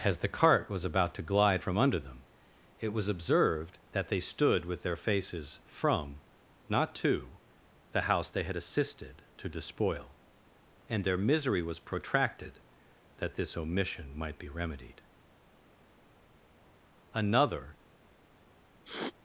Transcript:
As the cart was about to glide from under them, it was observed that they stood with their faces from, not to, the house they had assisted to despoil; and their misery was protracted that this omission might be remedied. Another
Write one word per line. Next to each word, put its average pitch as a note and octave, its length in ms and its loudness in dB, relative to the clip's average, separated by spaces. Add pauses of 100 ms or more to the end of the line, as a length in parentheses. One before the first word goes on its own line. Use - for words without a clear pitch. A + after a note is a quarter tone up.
As F#2+ 160 2
the - 80 0
cart D3 420 4
was F#2 140 -4
about F2 320 2
to E2 140 -8
glide G2 340 6
from F#2 160 0
under A2 220 4
them, C2 260 -10 (540)
it A2 100 -2
was G#2 200 -2
observed F2 680 0 (120)
that G2 160 0
they F#2+ 140 0
stood G#2 440 2
with F2 180 -4
their F2 120 0
faces F#2 720 -2
from, D2+ 560 -2 (480)
not C3+ 280 0
to, E2 420 -2 (520)
the F#2+ 120 0
house F2+ 260 2
they F#2+ 140 -2
had F2 120 -4
assisted - 680 -4 (120)
to F#2+ 120 -8
despoil; E2 680 -4 (720)
and G#2+ 160 -2
their F#2 140 2
misery A#2+ 440 2
was E2 200 -4
protracted - 840 -2 (540)
that - 180 -4
this F2+ 220 -4
omission D#2+ 600 -4
might D#2 220 -6
be F2+ 80 -12
remedied. D2 560 -8 (2000)
Another G#2 640 2 (1500)